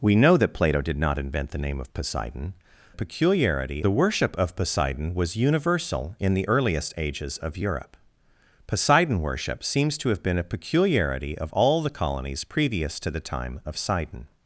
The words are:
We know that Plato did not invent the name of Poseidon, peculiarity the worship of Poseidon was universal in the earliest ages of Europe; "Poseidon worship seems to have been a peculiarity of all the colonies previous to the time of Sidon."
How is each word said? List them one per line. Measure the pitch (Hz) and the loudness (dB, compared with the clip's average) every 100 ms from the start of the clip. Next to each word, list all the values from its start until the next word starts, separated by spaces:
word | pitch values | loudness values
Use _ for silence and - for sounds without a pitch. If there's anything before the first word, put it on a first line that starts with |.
We | 104 | 6
know | 104 143 180 | 8 8 6
that | 110 | 4
Plato | - 82 71 | 4 2 2
did | 71 71 | 0 0
not | 78 71 | 0 0
invent | 69 73 69 | -2 -4 -4
the | 73 | -6
name | 71 69 | -4 -6
of | 62 | -8
Poseidon, | - - 67 55 60 80 - _ _ - | -8 -6 -6 -6 -8 -10 -10 _ _ -20
peculiarity | - - - 165 196 113 69 65 71 | -10 -10 0 2 4 2 0 -2 0
the | 95 | 2
worship | 104 190 - 127 - | 2 2 2 0 0
of | 90 | -2
Poseidon | - 90 - 69 67 80 | 0 -2 0 0 0 -4
was | 87 87 | 0 -2
universal | 107 131 156 156 175 - 65 73 - | 2 2 2 0 -2 -2 -6 -6 -2
in | 98 | 0
the | 95 - | 2 2
earliest | 127 123 78 - - | 2 2 0 -4 -4
ages | 76 71 71 - | -4 -4 -8 -6
of | 80 82 | -8 -4
Europe; | 98 73 - - _ _ _ _ _ _ | -4 -4 -8 -20 _ _ _ _ _ _
"Poseidon | - 107 - 147 170 101 | -6 -2 4 4 4 0
worship | 76 65 - 60 | 0 -4 -6 -6
seems | - 139 147 147 | -2 0 0 0
to | 127 | -2
have | 98 | 0
been | 95 90 | 0 0
a | |
peculiarity | 85 90 - 160 196 135 71 65 69 76 | -2 -8 -2 2 4 2 2 -2 -6 -6
of | 76 | -4
all | 95 127 160 | 2 2 2
the | 147 | -2
colonies | - 76 69 65 69 | -2 -2 -2 -6 -8
previous | - - 147 95 73 - | -4 -2 0 0 -2 -4
to | - | -6
the | 76 | -6
time | - 62 62 65 73 | -6 -6 -6 -8 -10
of | - | -8
Sidon." | - 92 80 60 - _ | -2 -2 -2 -10 -16 _